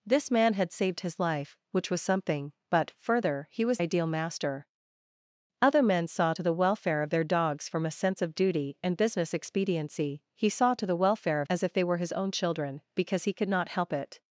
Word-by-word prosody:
This 270 +5 +2
man 225 -2 +5
had 185 -3 0
saved 185 -4 -1
his 175 -2 -6
life, 155 -5 -2
which 185 -1 -1
was 180 -2 0
something; 155 -7 -1 0.2
but, 165 -3 +3
further, 160 -12 -1
he 225 - -1
was 245 -3 +1
ideal 170 -2 0
master. 160 -3 -3 0.9
Other 280 +3 +7
men 180 -8 +3
saw 165 -1 +2
to 180 +2 -5
the 170 -1 +3
welfare 185 -3 +2
of 150 - -3
their 165 -1 +2
dogs 160 -3 0
from 165 -1 -2
a 160 -1 -4
sense 190 0 -1
of 165 -3 -2
duty 155 -7 0
and 180 -1 0
business 190 -6 0
expediency; 155 -5 -2
he 215 -2 +2
saw 250 +3 +3
to 225 -2 -4
the 180 -2 0
welfare 190 -6 +2
of 140 - -7
as 180 -1 0
if 185 -2 0
they 190 -1 +2
were 175 0 +1
his 175 -1 -4
own 195 0 -2
children, 155 -7 -2
because 185 -1 -1
he 200 - +1
could 205 +2 -2
not 180 -3 0
help 175 -3 -2
it. 140 -1 -6
175 Hz, 215 wpm, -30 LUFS, 160-195 Hz, 0.9 s, Other